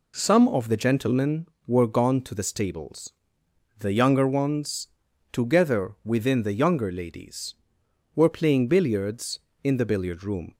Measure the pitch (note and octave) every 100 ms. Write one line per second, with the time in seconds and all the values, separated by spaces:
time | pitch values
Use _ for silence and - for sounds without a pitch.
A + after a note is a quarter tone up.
0 | _ - - A3 B3 C3+ A2+ A2 B2+ C3+
1 | - B2+ C#3 D#3 E3 _ - B2 A#2+ A#2
2 | A#2+ C3 B2+ G#2 - - G2+ E2 D2 -
3 | - _ _ _ _ _ _ _ G#2 G#2
4 | C3 C3+ C3+ C#3 C#3+ D3 D3 - - _
5 | _ _ _ - A#2+ E3 E3 A2+ F#2+ -
6 | G#2+ A#2 A#2+ C3 G#2 G2+ D#3 E3 G2+ F2+
7 | E2+ - - - - - _ _ _ _
8 | _ - D#3+ - D#3 C3+ A#2+ F#3 D#3 G#2
9 | G2 A#2 - - _ _ C#3 C3 G#2+ G#2
10 | F#2 E2+ G2 F#2+ D#2+